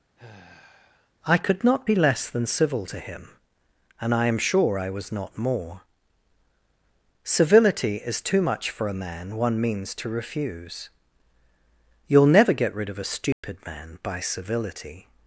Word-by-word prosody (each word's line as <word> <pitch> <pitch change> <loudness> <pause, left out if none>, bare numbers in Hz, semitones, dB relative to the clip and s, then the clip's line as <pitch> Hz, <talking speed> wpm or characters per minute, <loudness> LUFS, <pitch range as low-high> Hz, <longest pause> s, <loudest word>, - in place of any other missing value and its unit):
"I 175 +2 +4
could 190 +3 -2
not 255 +1 +3
be 215 -2 +2
less 145 -9 +2
than 120 -1 -3
civil 130 - 0
to - - -10
him, - - -13 0.7
and 115 +1 0
I 115 0 +1
am 115 -1 +1
sure 110 - +2
I 95 0 -5
was 95 0 -8
not 100 -3 -8
more." 110 -7 -4 1.4
"Civility 170 - +5
is 115 +1 -5
too 195 - +1
much 175 - -2
for 110 - -5
a 100 -2 -6
man 90 +3 -9
one 115 -1 0
means 105 -5 -4
to 120 - -7
refuse. 115 - -7 1.2
You'll 140 0 +7
never 210 +9 +8
get - - -2
rid 105 0 -6
of 100 0 -9
a 95 - -5
stupid - - -5
man 80 +3 -13
by 95 -3 -6
civility. 100 - -6
115 Hz, 150 wpm, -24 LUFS, 95-145 Hz, 1.4 s, never